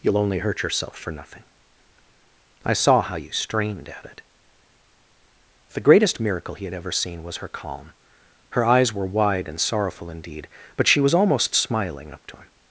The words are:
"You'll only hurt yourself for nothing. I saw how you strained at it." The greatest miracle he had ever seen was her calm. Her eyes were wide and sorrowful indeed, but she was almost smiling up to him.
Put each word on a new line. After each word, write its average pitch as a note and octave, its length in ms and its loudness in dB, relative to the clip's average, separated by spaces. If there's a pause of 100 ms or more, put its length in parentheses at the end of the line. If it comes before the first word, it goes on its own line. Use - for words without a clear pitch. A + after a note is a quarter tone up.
"You'll G#2 160 2
only G2+ 220 2
hurt G2 240 -2
yourself - 340 -6
for - 140 -8
nothing. D#2 320 -14 (1200)
I A2+ 80 2
saw B2 280 6
how - 140 -6
you D2+ 160 -8
strained G#2+ 560 -4
at - 180 -16
it." - 160 -18 (1500)
The A2+ 80 -4
greatest E3+ 380 6
miracle F#2 360 -2
he G2+ 100 -10
had F2+ 80 -6
ever F2 180 -8
seen E2+ 320 -6
was E2+ 140 -10
her F#2+ 100 -10
calm. D2 460 -12 (560)
Her A#2 160 0
eyes B2 280 4
were G2 120 -2
wide G2 420 0
and D#2 140 -8
sorrowful G2 480 -2
indeed, D#2+ 380 -10 (280)
but - 120 2
she - 120 4
was C#3 140 4
almost F3 420 2
smiling D#2+ 560 -2
up - 160 -18
to - 100 -16
him. - 100 -20 (220)